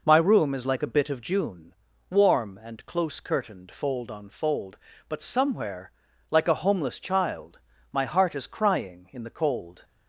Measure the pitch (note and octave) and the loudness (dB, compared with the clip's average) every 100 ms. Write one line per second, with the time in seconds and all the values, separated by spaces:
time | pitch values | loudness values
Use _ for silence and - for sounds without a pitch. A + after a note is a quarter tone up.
0 | - D#3 E3+ G#3+ D3 C3+ B2+ C3 C3 D3 | 6 6 8 4 4 -2 -2 -2 2 0
1 | C#3 C3 A2+ G3 C#3+ F2 E2 _ _ _ | 0 -6 -2 -2 -2 -8 -20 _ _ _
2 | _ F#3+ G3+ C#3+ G#2+ F#2+ A2+ A2+ - E3+ | _ 4 4 4 -2 -10 -14 -14 -6 -4
3 | E3 - - D3 - F#2+ F2+ - C#3+ B2+ | -2 -4 -2 -4 -4 -16 -18 -6 -4 -4
4 | A#2 G#2 G#2 - D#3 C#3 G2 - - - | -6 -12 -14 -4 -2 -2 -4 -14 -20 -20
5 | _ D3+ - B3 C#4 E3 A2 F#2 F#2 _ | _ -2 2 2 0 -2 -6 -8 -14 _
6 | _ _ _ D#3+ E3 D3+ F3+ G3 C3+ - | _ _ _ 2 2 0 0 0 -2 -6
7 | - F#3+ E3 E2 D#2+ _ _ _ _ C#3 | -2 -2 0 -4 -12 _ _ _ _ -4
8 | B2+ F3 F#3 C#3+ - - G#3+ E3+ G2 F2+ | 0 2 2 0 -8 0 0 0 -4 -12
9 | F2+ B2+ A2+ - D3+ A#2+ F2 F2+ _ _ | -16 -12 -12 -2 -2 -2 -8 -18 _ _